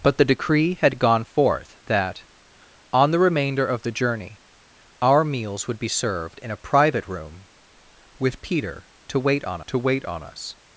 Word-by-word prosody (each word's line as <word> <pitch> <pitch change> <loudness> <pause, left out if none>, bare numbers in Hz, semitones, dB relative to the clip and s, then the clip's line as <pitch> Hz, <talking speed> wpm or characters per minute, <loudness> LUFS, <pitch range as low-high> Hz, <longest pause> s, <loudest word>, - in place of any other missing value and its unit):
But 140 - +3
the 145 - +6
decree 155 +6 +2
had 130 - +3
gone 115 -2 +4
forth - - 0
that, - - -1 0.7
on 135 +4 +5
the 170 - +2
remainder 140 -7 +2
of 125 -3 -3
the 120 - -3
journey, 110 -4 -4 0.6
our 135 +5 +6
meals 110 -10 -5
would 120 -3 -5
be 115 - -4
served 95 -8 -3
in 120 - -10
a 105 - -6
private 145 +2 +2
room, 90 0 -12 0.7
with 130 0 -2
Peter 170 -7 -5 0.2
to 135 - -1
wait 140 +1 +1
on - - -7
to 130 - -2
wait 130 +2 0
on 85 -3 -8
us. - - -11
130 Hz, 175 wpm, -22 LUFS, 110-140 Hz, 0.7 s, the